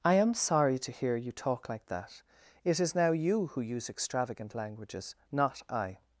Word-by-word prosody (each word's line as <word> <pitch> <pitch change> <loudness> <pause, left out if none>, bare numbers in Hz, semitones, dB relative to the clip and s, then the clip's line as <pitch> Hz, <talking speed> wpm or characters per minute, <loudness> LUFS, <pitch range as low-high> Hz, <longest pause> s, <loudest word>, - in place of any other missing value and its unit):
"I 175 +2 +7
am 210 +4 +6
sorry 150 - +4
to 130 - -5
hear 125 -1 0
you 120 +1 -4
talk 125 0 -3
like 110 -1 -7
that. 90 -3 -8 0.4
It 175 -1 +3
is 175 -1 +2
now 170 -2 +6
you 180 +5 +2
who 135 -2 -4
use 120 0 -5
extravagant 120 -4 -3
languages, 105 -3 -8 0.2
not 140 -2 +2
I. 95 -3 -3
130 Hz, 185 wpm, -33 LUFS, 115-165 Hz, 0.4 s, I